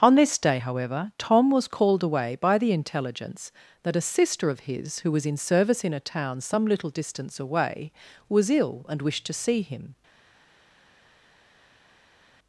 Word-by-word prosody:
On 240 +4 +10
this 290 0 +6
day, 150 -5 +3
however, 125 - -4
Tom 235 +4 +5
was 260 -3 +3
called 195 -4 +2
away 130 -6 -2
by 185 +7 +4
the 230 0 +1
intelligence 145 - -5 0.3
that 170 0 -1
a - - +2
sister 310 - +1
of 135 -4 -4
his, 140 +3 -7
who 170 - -2
was 155 -1 0
in 145 -1 -2
service 200 +10 +2
in 180 -5 -2
a 145 - -4
town 135 -2 -6
some 215 +11 -1
little 200 -5 0
distance 145 -2 -8
away, 150 +1 -3 0.4
was 210 +1 +3
ill 255 - +1
and 150 -1 -5
wished 150 0 -3
to 160 - -6
see 235 +7 0
him. 135 - -12
160 Hz, 165 wpm, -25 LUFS, 140-210 Hz, 0.4 s, On